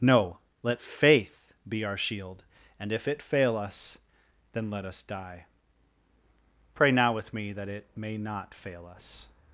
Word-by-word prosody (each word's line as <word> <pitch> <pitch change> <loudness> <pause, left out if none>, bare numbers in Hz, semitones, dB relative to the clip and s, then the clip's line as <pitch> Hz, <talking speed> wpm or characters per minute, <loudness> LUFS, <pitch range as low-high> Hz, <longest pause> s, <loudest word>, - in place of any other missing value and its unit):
No, 105 -8 +6 0.2
let 120 0 0
faith 145 -6 +4
be 110 -1 -3
our 100 -1 -3
shield, 95 -3 -4 0.4
and 105 +1 -6
if 110 +4 -2
it 145 - -1
fail 130 -6 +3
us, 100 -1 -6 0.6
then 110 -2 -4
let 100 -2 -6
us 95 0 -8
die. 90 -4 -11 1.3
Pray 145 - +7
now 120 -2 +6
with 110 +1 -7
me 105 -2 -5
that 100 0 -8
it 100 0 -10
may 110 0 -7
not 105 -2 -7
fail 85 -3 -14
us." 90 +1 -12
105 Hz, 155 wpm, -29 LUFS, 95-115 Hz, 1.3 s, Pray